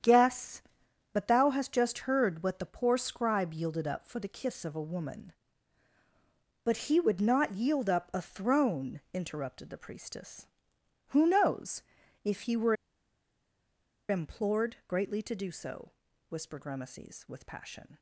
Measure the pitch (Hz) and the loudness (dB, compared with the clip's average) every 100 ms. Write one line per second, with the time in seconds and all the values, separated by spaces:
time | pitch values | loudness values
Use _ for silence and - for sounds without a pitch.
0 | - 240 247 - - - _ _ _ _ | 10 10 8 2 -14 -18 _ _ _ _
1 | _ 208 196 240 285 269 262 247 240 - | _ -4 2 4 4 2 -2 0 0 -2
2 | - 269 226 160 185 - 170 - 240 247 | -2 2 2 0 -6 -6 -12 -2 0 0
3 | - - 233 208 175 160 165 156 151 143 | -2 -2 0 0 -2 -2 -2 -2 -4 -6
4 | - 233 196 - 262 - 165 151 156 175 | -8 -8 -8 -6 -6 -6 -8 -8 -6 -6
5 | 147 - 185 _ _ _ _ _ _ _ | -6 -10 -16 _ _ _ _ _ _ _
6 | _ _ _ _ _ _ 233 220 - 311 | _ _ _ _ _ _ -4 -2 2 4
7 | 320 180 208 262 302 196 247 294 196 180 | 4 2 2 2 0 0 0 2 2 0
8 | - 185 - - 202 285 262 156 135 147 | -2 -8 -8 -6 2 4 2 0 -4 -10
9 | _ 185 165 151 135 - 143 165 - 175 | _ -8 -6 -6 -8 -10 -14 -12 -12 -14
10 | - - 190 - - _ _ _ _ _ | -12 -14 -14 -20 -20 _ _ _ _ _
11 | _ 277 330 381 320 - - - _ _ | _ 4 6 6 4 0 -8 -12 _ _
12 | _ _ 208 202 - 233 226 220 _ _ | _ _ -4 -2 -2 0 2 0 _ _
13 | _ _ _ _ _ _ _ _ _ _ | _ _ _ _ _ _ _ _ _ _
14 | - 196 156 - 208 214 233 - _ 180 | -4 -4 -4 -4 -2 0 -2 -6 _ -2
15 | 202 214 - 202 190 - 135 - - _ | -2 -4 -4 -6 -6 -8 -10 -10 -14 _
16 | _ _ _ 160 - 147 143 135 127 - | _ _ _ -10 -10 -10 -8 -8 -8 -14
17 | - - - 127 - - - - - 151 | -16 -18 -16 -16 -14 -14 -14 -18 -18 -20